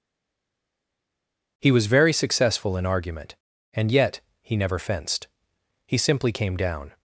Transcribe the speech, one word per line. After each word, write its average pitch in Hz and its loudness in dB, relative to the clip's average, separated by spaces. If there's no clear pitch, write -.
He 143 4
was 120 4
very 143 6
successful 110 0
in 90 -4
argument, 87 -4
and 110 -2
yet 127 0
he - -6
never 95 -2
fenced. - -6
He 131 -2
simply 131 0
came 95 -4
down. 82 -4